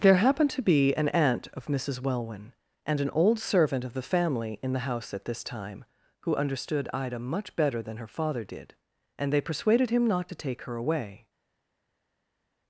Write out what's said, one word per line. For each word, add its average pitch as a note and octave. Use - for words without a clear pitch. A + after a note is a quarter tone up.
There F#3+
happened C4
to B3
be C#3
an D3+
aunt D3
of -
Missus C3
Welwyn, A2+
and D3+
an C#3
old G3+
servant D3
of A#2+
the B2+
family, B2+
in C3
the B2+
house A#2+
at G2
this -
time, G#2
who E3
understood C#3+
Ida B2+
much C#3
better B2+
than A2
her A2+
father D3+
did, -
and C#3
they D3
persuaded A3
him A#3+
not F3+
to E3+
take C3
her A#2+
away. A#2